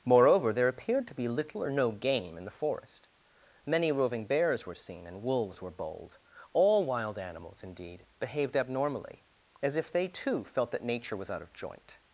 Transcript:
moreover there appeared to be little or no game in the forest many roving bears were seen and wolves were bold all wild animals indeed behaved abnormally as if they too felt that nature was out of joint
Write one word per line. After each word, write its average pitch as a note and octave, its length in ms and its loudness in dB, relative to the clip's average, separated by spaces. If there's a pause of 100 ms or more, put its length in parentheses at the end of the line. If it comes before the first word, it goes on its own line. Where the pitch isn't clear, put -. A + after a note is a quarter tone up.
moreover B2 480 8
there B2 160 2
appeared A#3+ 400 0
to - 80 -16
be A#2+ 120 -2
little D3+ 360 -2
or D3+ 60 0
no C#3 220 2
game G#2 460 -2
in F2+ 80 -10
the G#2 60 -10
forest - 560 -6 (580)
many D#3+ 260 2
roving B2 340 0
bears C#3 420 2
were F2 80 -10
seen F2 320 -12
and F#2 160 -10
wolves A#2 400 -2
were A2+ 80 -8
bold E2 480 -10 (360)
all G3 300 4
wild A2+ 340 -2
animals F2 440 -10
indeed F2+ 440 -12 (120)
behaved C3+ 380 -2
abnormally C3 680 -2 (380)
as C#3+ 140 0
if D#3+ 160 -4
they F#3 160 0
too F#3 360 -2
felt - 280 -2
that - 120 -4
nature A#2+ 320 -2
was F#2+ 140 -8
out E2+ 120 -4
of E2+ 120 -16
joint - 460 -14 (140)